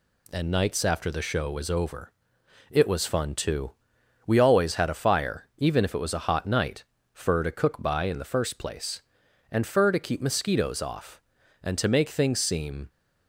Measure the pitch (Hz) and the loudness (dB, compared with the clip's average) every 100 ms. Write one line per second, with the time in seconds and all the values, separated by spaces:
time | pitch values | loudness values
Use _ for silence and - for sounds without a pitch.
0 | _ _ - 90 85 92 104 - 92 82 | _ _ -10 -6 0 2 0 0 0 0
1 | 87 80 - 82 73 71 80 87 85 71 | -2 -4 -4 -2 -4 -6 -2 -2 -2 -6
2 | - _ _ _ _ - _ 147 120 87 | -16 _ _ _ _ -20 _ 4 4 2
3 | - 87 73 71 - 76 67 _ _ _ | 0 0 -2 -2 -2 -2 -4 _ _ _
4 | _ _ - 117 127 110 82 - 82 82 | _ _ 2 6 8 6 4 0 -2 2
5 | 110 90 67 52 _ _ 147 147 95 - | 2 2 0 -8 _ _ 0 2 0 -2
6 | 82 85 - 80 98 120 78 - _ _ | -4 -4 0 0 0 -2 -2 -6 _ _
7 | _ - - 85 80 - 156 - 76 76 | _ -4 0 0 0 0 -2 0 -2 0
8 | 92 73 - 131 120 - - - - - | -2 -4 -4 -2 -2 -6 -10 -8 -10 -10
9 | _ _ _ _ _ 113 113 196 202 180 | _ _ _ _ _ -2 0 2 4 2
10 | - 123 131 - - 165 73 - 69 57 | -2 -2 -2 -2 0 0 0 -2 -6 -8
11 | - - _ _ _ _ - 92 104 131 | -14 -20 _ _ _ _ -4 0 2 2
12 | 156 - 139 123 - 85 73 71 65 _ | 2 0 0 0 -2 -2 -4 -8 -12 _
13 | _ _ | _ _